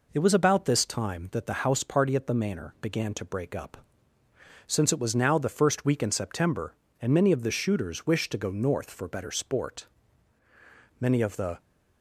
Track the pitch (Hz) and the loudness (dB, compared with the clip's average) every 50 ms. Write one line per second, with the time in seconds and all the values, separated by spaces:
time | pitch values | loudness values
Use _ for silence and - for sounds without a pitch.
0 | _ _ - 151 160 202 202 190 160 185 196 190 - - 123 - - - - 120 | _ _ -2 2 4 4 4 6 6 4 4 4 2 2 2 2 0 -2 -2 -2
1 | 110 101 90 85 85 92 - 113 - - 98 - - 131 135 131 - - - 139 | -2 -2 -4 -6 -8 -6 -6 -6 -6 -4 -6 -2 0 0 0 0 -2 0 0 0
2 | 135 135 131 135 131 - 120 120 107 104 95 80 76 - _ _ - 110 101 113 | 2 2 0 -2 0 0 0 0 0 -2 -4 -8 -10 -14 _ _ -10 -6 -4 -2
3 | 110 107 101 - - - - 95 87 - - 92 73 - - - - _ _ _ | -4 -4 -4 -8 -8 -6 -6 -8 -6 -6 -8 -10 -10 -10 -16 -20 -20 _ _ _
4 | _ _ _ _ _ _ _ _ - - - - _ - - - 151 139 165 143 | _ _ _ _ _ _ _ _ -20 -20 -20 -20 _ -4 0 2 2 2 2 0
5 | 123 113 107 120 123 135 156 160 131 113 - - 147 151 - - - 139 147 - | -2 -2 0 2 2 4 2 2 0 -2 2 2 2 2 2 2 0 0 0 2
6 | 123 107 - - 98 - - - 165 175 139 98 80 - _ _ _ _ _ _ | 0 -2 -2 -4 -6 -8 -2 -2 0 0 0 -2 -6 -8 _ _ _ _ _ _
7 | - 117 139 165 202 202 165 123 113 113 - - - 190 202 165 104 87 82 - | 0 2 4 6 6 4 4 2 0 -2 -4 -2 0 0 0 0 -2 -4 -6 -6
8 | - - 165 156 - - - 101 104 98 95 101 120 139 135 85 - - - - | 0 0 0 0 0 -6 -6 -4 -4 -4 -4 -2 0 0 0 -2 -4 -10 -12 -12
9 | 95 87 - 95 - 69 - - - _ 135 117 82 - _ - - _ _ _ | -10 -10 -8 -10 -10 -8 -8 -8 -6 _ -4 -4 -4 -6 _ -14 -20 _ _ _
10 | _ _ _ _ _ _ _ _ _ _ _ - - - - - _ _ _ _ | _ _ _ _ _ _ _ _ _ _ _ -20 -20 -20 -20 -20 _ _ _ _
11 | 123 123 127 120 113 104 - - 98 87 85 - _ _ _ _ _ _ _ _ | 0 2 2 2 2 0 -2 -4 -6 -6 -6 -8 _ _ _ _ _ _ _ _